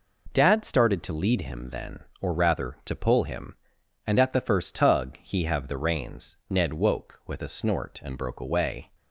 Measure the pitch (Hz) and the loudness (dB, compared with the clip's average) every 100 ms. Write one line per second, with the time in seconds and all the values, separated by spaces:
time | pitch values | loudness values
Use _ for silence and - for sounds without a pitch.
0 | _ _ - 135 156 220 - 139 117 92 | _ _ -2 2 4 4 2 2 4 2
1 | - 78 98 117 73 60 62 60 53 - | -2 0 0 0 -2 -8 -8 -8 -10 -12
2 | - _ 92 80 85 82 64 - - - | -18 _ -4 2 2 2 -4 -8 -8 -2
3 | 110 120 78 58 - - _ _ _ _ | 2 2 0 -6 -10 -16 _ _ _ _
4 | - 104 127 131 - 98 - - 139 80 | 0 2 4 2 2 0 0 2 4 4
5 | 65 - - 95 80 78 62 67 80 78 | 0 -12 -4 -2 0 -2 -2 -2 -2 -2
6 | 58 50 - - _ 95 82 78 104 82 | -6 -10 -14 -14 _ 0 0 2 0 0
7 | - - - 71 73 - 110 82 - - | -6 -18 -10 -8 -6 -2 0 -2 -4 -10
8 | 69 64 64 - 67 85 73 55 - _ | -8 -6 -6 -6 -2 0 0 -6 -14 _
9 | _ | _